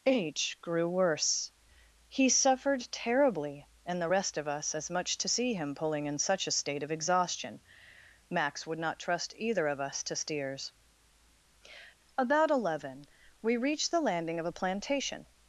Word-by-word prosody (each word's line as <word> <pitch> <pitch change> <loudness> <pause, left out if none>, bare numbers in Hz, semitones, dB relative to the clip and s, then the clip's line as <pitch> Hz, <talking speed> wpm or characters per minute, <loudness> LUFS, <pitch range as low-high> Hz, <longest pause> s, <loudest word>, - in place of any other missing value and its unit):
H. 225 - +1
grew 170 0 -1
worse. 175 -4 +3 0.6
He 265 -1 +4
suffered 260 0 +4
terribly, 195 - +1 0.2
and 175 0 -3
the 165 - -1
rest 185 -2 +1
of 150 -1 -4
us 150 +1 -2
as 155 +1 -5
much 180 0 -1
to 195 - -1
see 240 +5 +3
him 145 -7 -5
pulling 150 0 -3
in 145 0 -4
such 190 +2 +2
a - - -2
state 145 0 0
of 150 - -7
exhaustion. 180 +3 0 0.7
Max 145 - -1
would 160 0 -6
not 160 -1 -3
trust 175 -1 -2
either 220 -8 0
of 145 -1 -2
us 140 - -3
to 165 - -4
steers. 135 -3 -4 1.5
About 295 +4 +4
eleven 155 - -1 0.4
we 230 +2 +2
reached 290 +6 +1
the 340 - +3
landing 165 - -1
of 165 - -5
a 175 - -3
plantation. 205 - -2
175 Hz, 160 wpm, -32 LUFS, 150-235 Hz, 1.5 s, He